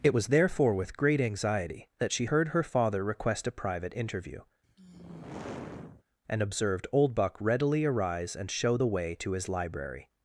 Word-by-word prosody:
It 145 -4 +6
was 115 -3 +2
therefore 145 - +5
with 95 0 -5
great 145 +1 +4
anxiety 105 -7 -2
that - - 0
she 120 - +1
heard 155 +6 +2
her 170 +2 +2
father 115 -9 +1
request 110 +2 -2
a 125 - -1
private 90 -5 -5
interview, 110 -6 -6 1.9
and 110 0 -1
observed 100 -2 -1
Oldbuck 125 -9 +3
readily 145 +8 +2
arise 90 - -1
and 100 -1 -8
show 120 +4 +2
the 130 +1 +2
way 90 -7 -1
to 95 - -5
his 95 +2 -4
library. 90 -2 -6
110 Hz, 160 wpm, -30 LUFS, 95-130 Hz, 1.9 s, It